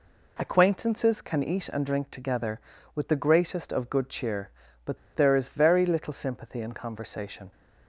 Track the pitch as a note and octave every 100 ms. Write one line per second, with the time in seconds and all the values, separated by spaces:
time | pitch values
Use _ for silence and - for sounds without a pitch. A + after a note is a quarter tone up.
0 | _ _ _ - - - F#3+ G3 A3+ G#3+
1 | A3+ G#3+ - D3+ C#3 F#3+ - - C#3 C#3
2 | C#3 - B2+ B2 A2+ A2 - - - -
3 | - C#3+ C#3+ E3 F3 F3+ - G2+ B2 C#3
4 | C3 - A#2 G2+ G2 _ - _ - C#3
5 | _ - C#3+ C3+ C3 - D#3 F3+ F3+ D#3+
6 | - - C3+ B2 - A#2+ A2 A2 A#2+ A2
7 | G#2+ A2+ G2+ - F#2+ _ _ _